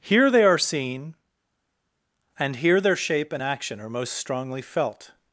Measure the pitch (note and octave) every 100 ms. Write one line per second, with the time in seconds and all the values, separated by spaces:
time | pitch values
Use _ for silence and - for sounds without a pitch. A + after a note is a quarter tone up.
0 | - G#3+ C4+ A#3+ G3+ E3 - D#3 C3 C3
1 | D#3 - _ _ _ _ _ _ _ _
2 | _ _ _ - C#3 A#2+ E3+ F#3 G3 F3
3 | - D3+ D3+ C#3+ C3+ C#3 - G#2 A2 A#2+
4 | B2 - - B2+ C3 C3 - C3 A#2+ G#2
5 | - _ _